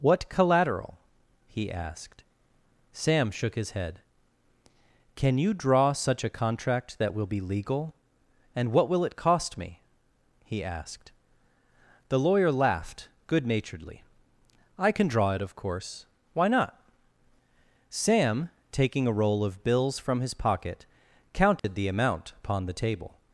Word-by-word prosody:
"What 180 Hz, -, +4 dB
collateral?" 180 Hz, -1 st, +3 dB, 0.5 s
he 105 Hz, -2 st, -6 dB
asked. 85 Hz, -2 st, -10 dB, 0.7 s
Sam 155 Hz, -7 st, +2 dB
shook 110 Hz, +3 st, -4 dB
his 110 Hz, -2 st, -4 dB
head. 95 Hz, -7 st, -7 dB, 1.1 s
"Can 135 Hz, -2 st, +2 dB
you 190 Hz, +11 st, +2 dB
draw 135 Hz, -6 st, +4 dB
such 135 Hz, -3 st, -1 dB
a 115 Hz, -, -1 dB
contract 120 Hz, +2 st, -2 dB
that 105 Hz, -2 st, -1 dB
will 105 Hz, 0 st, -3 dB
be 100 Hz, 0 st, -4 dB
legal 135 Hz, -, -4 dB, 0.6 s
and 120 Hz, -2 st, -1 dB
what -, -, +5 dB
will 180 Hz, 0 st, +2 dB
it -, -, -4 dB
cost 175 Hz, -, +2 dB
me?" 85 Hz, -1 st, -12 dB, 0.6 s
he 105 Hz, -3 st, -5 dB
asked. 85 Hz, -4 st, -10 dB, 1.0 s
The 130 Hz, -, +2 dB
lawyer 180 Hz, +3 st, +5 dB
laughed 130 Hz, -, 0 dB, 0.2 s
good 160 Hz, -5 st, +1 dB
naturedly. 105 Hz, -7 st, -5 dB, 0.7 s
"I 205 Hz, +3 st, +4 dB
can 210 Hz, -2 st, +3 dB
draw 105 Hz, -7 st, +2 dB
it 95 Hz, -, -4 dB
of 95 Hz, -1 st, -8 dB
course. 95 Hz, -1 st, -7 dB, 0.3 s
Why 175 Hz, +3 st, +3 dB
not?" 255 Hz, +3 st, +2 dB, 1.1 s
Sam, 170 Hz, -, +2 dB, 0.2 s
taking 135 Hz, -1 st, +1 dB
a 115 Hz, -, +2 dB
roll 105 Hz, 0 st, +2 dB
of 100 Hz, 0 st, -5 dB
bills 130 Hz, +3 st, +2 dB
from 125 Hz, -2 st, -1 dB
his 130 Hz, -4 st, -3 dB
pocket, -, -, -2 dB, 0.5 s
counted 180 Hz, -, +3 dB
the 100 Hz, -1 st, -1 dB
amount 110 Hz, -1 st, -1 dB
upon 100 Hz, -3 st, -4 dB
the 90 Hz, -3 st, -7 dB
table. 110 Hz, -1 st, -4 dB
120 Hz, 140 wpm, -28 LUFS, 100-155 Hz, 1.1 s, what